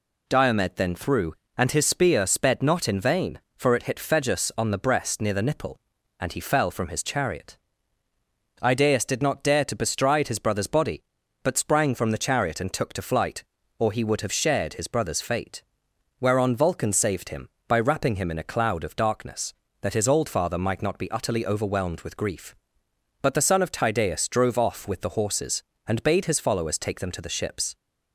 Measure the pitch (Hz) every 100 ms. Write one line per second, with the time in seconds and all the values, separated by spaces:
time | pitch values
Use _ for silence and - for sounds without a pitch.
0 | _ _ _ 131 131 107 92 - 92 87
1 | - 131 82 - _ - 127 151 - -
2 | 180 127 95 - 135 117 135 170 - 98
3 | 123 180 110 - _ _ 131 120 - -
4 | - 156 127 90 - - 113 95 127 113
5 | - - 104 98 117 151 - - _ _
6 | _ _ 87 90 - 139 95 - 85 82
7 | - 147 135 80 - - _ _ _ _
8 | _ _ _ _ _ _ 120 127 143 131
9 | - 110 139 - 143 147 135 110 113 -
10 | 135 151 143 110 113 104 95 156 123 76
11 | _ _ _ _ 135 - - 151 151 120
12 | 113 107 - 127 92 - 92 - - -
13 | - 127 92 - _ _ _ _ 110 107
14 | 110 107 101 - 160 127 78 - 87 120
15 | 90 - - 117 - - _ _ _ _
16 | _ _ 127 131 127 117 160 180 110 101
17 | 110 92 - 71 64 _ _ 117 117 156
18 | 139 98 90 80 - 117 113 87 78 -
19 | 110 107 - - - _ _ _ 101 110
20 | 107 156 151 - 87 87 95 92 101 -
21 | 95 110 - 117 104 104 104 98 90 82
22 | - - 104 85 - - _ _ _ _
23 | _ _ 135 151 - 190 180 - 120 110
24 | 101 78 - 120 123 117 113 - - 92
25 | - - 104 - 65 - _ _ - 110
26 | 151 180 190 156 135 98 80 - - 87
27 | 90 - 85 - 85 - - - _ _
28 | _